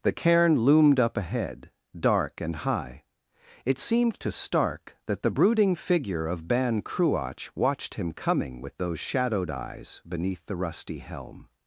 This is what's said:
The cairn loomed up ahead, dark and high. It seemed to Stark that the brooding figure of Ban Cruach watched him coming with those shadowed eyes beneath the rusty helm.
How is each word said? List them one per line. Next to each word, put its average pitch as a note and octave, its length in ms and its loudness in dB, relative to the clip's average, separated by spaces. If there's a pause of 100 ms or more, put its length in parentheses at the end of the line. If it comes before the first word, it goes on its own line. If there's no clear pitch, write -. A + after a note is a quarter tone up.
The G2+ 80 4
cairn E3+ 520 4
loomed D3 360 6
up A#2 200 2
ahead, E2+ 520 -4 (280)
dark F#2+ 420 0
and E2 160 -2
high. D#2 480 -6 (640)
It C3 120 2
seemed A#3 420 2
to G2 120 -2
Stark - 720 -4
that G2+ 180 -2
the A#2 80 2
brooding G3 460 4
figure G2+ 540 0
of E2 200 -4
Ban A#2+ 360 0
Cruach E2 720 -2
watched B2+ 400 -2
him E2+ 160 -2
coming D2+ 500 -4
with C#2 160 -10
those F2 220 -2
shadowed A2 500 -2
eyes A1+ 580 -10
beneath F2 380 -4
the G2 100 -6
rusty E2 440 -6
helm. C2 480 -12 (200)